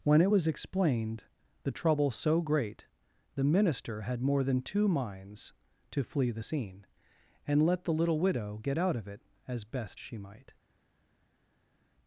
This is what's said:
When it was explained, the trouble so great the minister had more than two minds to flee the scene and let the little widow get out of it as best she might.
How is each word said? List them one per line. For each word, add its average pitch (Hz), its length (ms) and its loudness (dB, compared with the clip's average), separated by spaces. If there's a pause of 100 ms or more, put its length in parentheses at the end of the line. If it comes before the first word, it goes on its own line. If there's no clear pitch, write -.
When 151 180 8
it 196 100 6
was 185 180 4
explained, 120 760 -2 (400)
the 135 80 -2
trouble 147 380 0
so 156 300 0
great 139 460 -2 (500)
the 135 80 0
minister 147 580 2
had 120 200 -4
more 139 220 2
than 131 180 2
two 208 260 0
minds 104 640 -4 (380)
to 135 140 -2
flee 131 260 0
the 110 140 -6
scene 98 440 -6 (600)
and 147 180 4
let 175 200 0
the 165 80 0
little 160 280 0
widow 113 420 -2
get 139 160 -2
out 175 180 0
of 101 120 -6
it 101 120 -12 (260)
as 120 180 -6
best 113 360 -8
she - 200 -12
might. 101 340 -14 (1500)